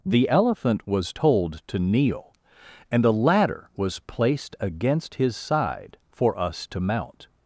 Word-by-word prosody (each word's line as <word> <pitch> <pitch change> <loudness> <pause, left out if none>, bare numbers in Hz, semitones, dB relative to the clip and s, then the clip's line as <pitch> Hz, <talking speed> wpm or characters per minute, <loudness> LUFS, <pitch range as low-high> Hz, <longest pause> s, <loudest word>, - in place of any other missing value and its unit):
The 130 -9 +3
elephant 195 - +2
was 95 -3 -2
told 85 - +1
to 100 - -4
kneel 110 +8 +1 0.6
and 120 0 +3
a 115 - +7
ladder 135 - +3
was 95 -3 -3
placed 135 +4 -2
against 125 - -2
his 130 -5 0
side 155 +5 -3
for - - 0
us 90 -2 -4
to 95 - -7
mount. 105 +5 -4
115 Hz, 145 wpm, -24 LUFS, 95-140 Hz, 0.6 s, a